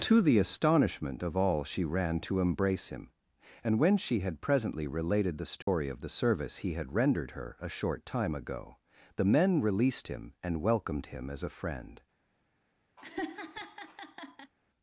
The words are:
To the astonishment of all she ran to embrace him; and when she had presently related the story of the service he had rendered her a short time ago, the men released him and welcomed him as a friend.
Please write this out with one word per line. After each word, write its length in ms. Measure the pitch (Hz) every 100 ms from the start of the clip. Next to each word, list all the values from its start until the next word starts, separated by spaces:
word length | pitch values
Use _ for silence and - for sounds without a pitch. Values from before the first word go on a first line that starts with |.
To 180 | - 226
the 200 | 165 113
astonishment 800 | 92 - 156 160 113 - 69 65
of 160 | 87 90
all 260 | 95 78
she 220 | 71 -
ran 340 | 80 87 85 82
to 180 | - 95
embrace 500 | 90 85 98 95 -
him; 220 | 62 50 _ _ _ - -
and 160 | 117 110
when 180 | 165 202
she 240 | - 113
had 200 | 92 78
presently 460 | - 139 110 - 73
related 500 | 78 82 104 95 76
the 80 |
story 440 | 87 - - 87 69
of 120 | 64
the 80 | 76
service 480 | - 120 90 67 -
he 160 | 98
had 200 | 80 69
rendered 380 | 87 139 95 65
her 240 | - 60 -
a 80 | 87
short 360 | - 95 65
time 300 | - 127 98
ago, 420 | 71 62 62 52 - _ _ -
the 100 | -
men 360 | 95 131 190 170
released 460 | 107 98 127 - -
him 260 | 62 58 _
and 200 | 90 82
welcomed 460 | 90 113 - 76 -
him 220 | 65 65
as 140 | 71
a 60 | 85
friend. 520 | - 90 67 55 - _ _ _ _ _ _ _ _ _ - - - 339 - 339 427 415 - - - - - 277 - 277 _ _ _